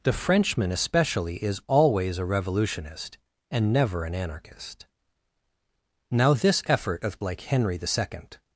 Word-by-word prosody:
The 130 - +2
Frenchman 180 - +2
especially 90 - 0
is 100 -1 -3
always 105 - +3
a 90 - -3
Revolutionist 95 -4 -3 0.3
and 110 -3 +1
never 110 -10 +1
an 80 +2 -6
Anarchist. 85 -4 -10 1.2
Now 125 +4 +5
this 190 +5 +3
effort 95 -2 0
of 100 -3 -5
like 90 -3 -6
Henry 115 -10 -1
the - - -8
Second. - - -4
100 Hz, 135 wpm, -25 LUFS, 90-130 Hz, 1.2 s, Now